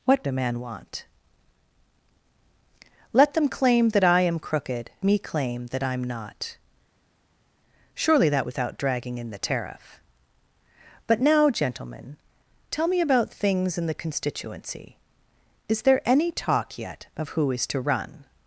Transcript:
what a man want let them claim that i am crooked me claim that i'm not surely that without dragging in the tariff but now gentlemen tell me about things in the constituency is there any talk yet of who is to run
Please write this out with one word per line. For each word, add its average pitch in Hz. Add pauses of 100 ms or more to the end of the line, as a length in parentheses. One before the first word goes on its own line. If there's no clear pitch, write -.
what 269
a 131
man 123
want 117 (2000)
let 294
them 311
claim 240
that 202
i 180
am 170
crooked 123 (140)
me 202
claim 123
that 135
i'm 127
not 117 (1400)
surely 262
that 139
without 127
dragging 123
in 117
the 104
tariff - (1040)
but 220
now 302
gentlemen 127 (520)
tell 330
me 359
about 269
things 185
in 170
the 160
constituency - (720)
is 220
there 269
any 302
talk -
yet 92 (100)
of 156
who 143
is 123
to 135
run 135 (200)